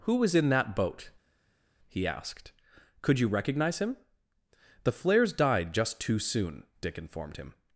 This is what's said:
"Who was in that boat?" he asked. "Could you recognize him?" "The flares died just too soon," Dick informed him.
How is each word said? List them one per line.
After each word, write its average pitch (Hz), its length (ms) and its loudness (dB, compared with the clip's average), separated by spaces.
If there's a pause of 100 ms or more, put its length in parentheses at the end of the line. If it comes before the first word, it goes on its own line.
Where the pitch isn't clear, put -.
"Who 233 120 2
was 220 160 2
in 156 160 4
that 131 260 2
boat?" - 360 -2 (760)
he 92 180 -4
asked. - 460 -8 (500)
"Could 139 160 2
you 123 80 2
recognize 139 540 -2
him?" 226 160 -2 (880)
"The 127 80 2
flares 208 400 2
died 104 420 2
just - 260 -2
too 110 200 0
soon," 90 480 -4 (120)
Dick 85 180 -6
informed 80 380 -10
him. 69 200 -14 (200)